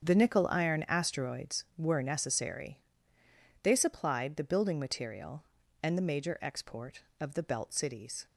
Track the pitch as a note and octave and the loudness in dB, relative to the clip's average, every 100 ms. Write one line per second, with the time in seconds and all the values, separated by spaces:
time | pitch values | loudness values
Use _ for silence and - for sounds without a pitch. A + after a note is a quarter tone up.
0 | D#3+ F#3 A#3 G#3 F3 F3+ E3+ D#3 - F3 | 6 6 8 6 4 2 2 0 0 0
1 | E3 - B2+ B2 C#3 - - - D#3+ D#3 | 0 -2 -4 -6 -6 -8 -8 -4 0 2
2 | C3 D3+ - - - G#2 C3+ C#3 _ _ | 2 -2 0 -2 -2 -6 -10 -14 _ _
3 | _ _ _ - - _ F#3+ B3+ D#4+ - | _ _ _ -20 -20 _ 4 6 4 2
4 | D#3 B2 C3+ D3+ C#3+ F#3 G#3 D#3 C3+ - | 0 0 -2 -4 0 2 2 0 -2 -4
5 | A#2+ G2+ D#2 D3 _ _ _ _ D#3 F3 | -6 -8 -10 -12 _ _ _ _ 0 2
6 | F3+ C#3+ D#3 - C#3+ - - A2+ B2 - | 2 0 -2 -4 -6 -8 -10 -12 -12 -14
7 | _ _ C#3+ D#3 D#3 A#2+ - - D3 A2+ | _ _ -4 -4 -2 -2 -2 -2 -2 -4
8 | A2 - - | -10 -12 -12